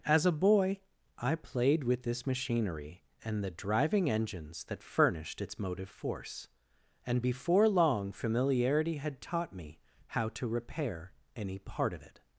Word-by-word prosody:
As 155 Hz, +2 st, +5 dB
a 180 Hz, -, +7 dB
boy 195 Hz, +3 st, +4 dB, 0.4 s
I 130 Hz, +7 st, +1 dB
played 140 Hz, -1 st, +1 dB
with 125 Hz, 0 st, +1 dB
this 120 Hz, 0 st, -3 dB
machinery 110 Hz, -, -2 dB, 0.2 s
and 110 Hz, -2 st, -2 dB
the 95 Hz, -, -3 dB
driving 145 Hz, -, +2 dB
engines 95 Hz, -, -3 dB
that -, -, -7 dB
furnished 80 Hz, -1 st, +1 dB
its -, -, -7 dB
motive 95 Hz, -1 st, -4 dB
force, 105 Hz, -, -7 dB, 0.6 s
and 125 Hz, 0 st, +1 dB
before 150 Hz, -, +4 dB
long 145 Hz, -, +3 dB
familiarity 130 Hz, +8 st, +1 dB
had 145 Hz, -2 st, -6 dB
taught 170 Hz, -, -3 dB
me 80 Hz, -4 st, -12 dB, 0.3 s
how 110 Hz, -1 st, -1 dB
to 120 Hz, -, -5 dB
repair 115 Hz, -, -4 dB, 0.2 s
any 95 Hz, -4 st, -5 dB
part 95 Hz, -, -2 dB
of -, -, -10 dB
it. -, -, -21 dB
120 Hz, 150 wpm, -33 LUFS, 100-150 Hz, 0.6 s, a